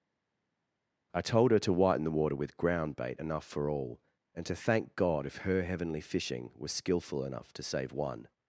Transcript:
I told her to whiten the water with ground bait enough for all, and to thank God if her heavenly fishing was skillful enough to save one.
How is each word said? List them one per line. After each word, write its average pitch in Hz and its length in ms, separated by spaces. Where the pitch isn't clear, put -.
I 87 80
told 117 300
her 107 80
to 98 140
whiten 87 320
the 80 60
water 76 240
with 69 220
ground 82 380
bait 62 240
enough 78 280
for 73 260
all, 65 300
and 85 120
to 87 100
thank - 400
God 78 300
if - 120
her 95 240
heavenly 85 380
fishing 62 560
was 67 160
skillful 85 520
enough 64 300
to - 80
save 65 300
one. 65 380